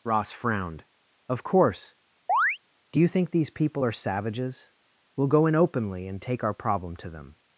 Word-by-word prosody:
Ross 110 -3 0
frowned. 95 - -4 0.5
"Of - - -3
course. - - +3 1.0
Do 150 - +2
you 170 +2 +7
think 180 0 0
these 165 -4 +1
people 150 -3 -1
are 120 -3 +1
savages? 115 +6 -5 0.5
We'll 135 - +2
go 150 +3 +5
in 160 - +3
openly 110 - +1
and 95 0 -9
take 125 +3 -4
our 105 -1 0
problem 90 -3 -3
to 90 - -12
them. 75 -2 -17
115 Hz, 165 wpm, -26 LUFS, 95-145 Hz, 1.0 s, you